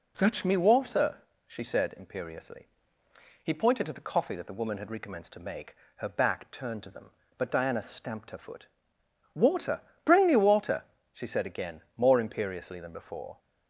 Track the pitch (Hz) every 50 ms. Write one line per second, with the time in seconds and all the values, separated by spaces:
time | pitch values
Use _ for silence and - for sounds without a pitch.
0 | _ _ _ - 190 214 - - - 180 196 185 170 202 233 269 262 - - 190
1 | 147 156 - - _ _ _ _ _ _ - - 117 - - 110 92 85 - -
2 | 98 _ - 95 87 82 80 - - - - - - _ _ _ _ _ _ _
3 | _ _ _ - - - - _ _ - 151 151 - 233 254 247 202 151 135 -
4 | - - - 180 - - 104 87 85 - 98 101 117 110 104 98 101 98 113 110
5 | - 104 95 85 85 - - 90 87 95 87 76 76 - - _ - _ _ -
6 | - 101 - - 131 110 92 - - _ - - 135 120 113 107 - 95 90 -
7 | 101 104 _ _ _ _ _ _ 127 117 - 131 127 135 123 110 101 - - -
8 | - 135 113 110 - - - - - - - - - _ _ _ _ _ _ _
9 | _ _ _ _ _ _ _ 151 190 285 370 349 - - - - _ _ _ _
10 | _ - 339 392 392 359 302 220 190 202 208 208 - - 92 65 - _ _ _
11 | _ _ _ - 123 110 - 117 92 92 - - 92 87 80 78 _ _ _ -
12 | 120 131 131 123 113 107 - 117 104 95 92 87 - - 92 87 85 85 82 87
13 | - - - 78 - - - _ _ _ _ _ _